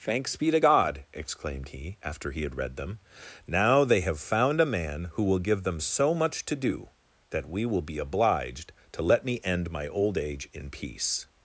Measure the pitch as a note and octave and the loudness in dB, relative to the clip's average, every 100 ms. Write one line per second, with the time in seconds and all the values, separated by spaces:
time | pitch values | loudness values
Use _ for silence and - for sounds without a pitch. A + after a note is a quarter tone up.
0 | - A#2+ C3 - D#3 D#3 D3+ D3 D#2+ C#2+ | 0 -2 -2 0 2 6 6 6 4 -2
1 | - - D2 - D#2 C#2 C2+ C2 D#2 G2+ | -10 -10 -10 -6 -6 -6 -8 -10 -10 -8
2 | D2+ D2+ C#2+ C#2+ C#2+ C2 C2 C2 C#2+ A2 | -8 -6 -6 -4 -4 -4 -6 -6 -8 -10
3 | _ - - - - F2+ A2 C3+ C3+ G#2 | _ -20 -20 -18 -2 2 6 6 6 4
4 | F2+ D2+ - A2 B2+ D#3+ D#3 F#2+ D#2 D2 | 4 -2 0 2 2 4 2 2 -2 -6
5 | E2+ - G2 F#2+ F#2 G#2 F#2+ E2 - - | -6 0 2 2 2 0 0 -4 -4 2
6 | C#3+ E3+ D#3+ - - C#3+ C3 - - _ | 2 2 0 -2 -6 -2 0 -2 -8 _
7 | _ _ _ - C#2 F#2 A#2 G2 D2+ D2+ | _ _ _ -6 -2 -2 0 0 -2 -6
8 | C#2 F#2 A2+ D#2+ B1+ C2 - _ _ - | -4 2 4 2 -2 -10 -16 _ _ -2
9 | E2 A#2+ B2+ A#2+ F#2 F2+ E2+ D#2+ D2 F#2+ | 4 4 4 -4 -2 -2 -2 -4 -4 0
10 | G#2 F2 D2 C#2+ - C#2+ C#2+ - C#2 A1 | 0 0 -4 -6 -10 -10 -10 -10 -10 -6
11 | - - - _ | -6 -6 -8 _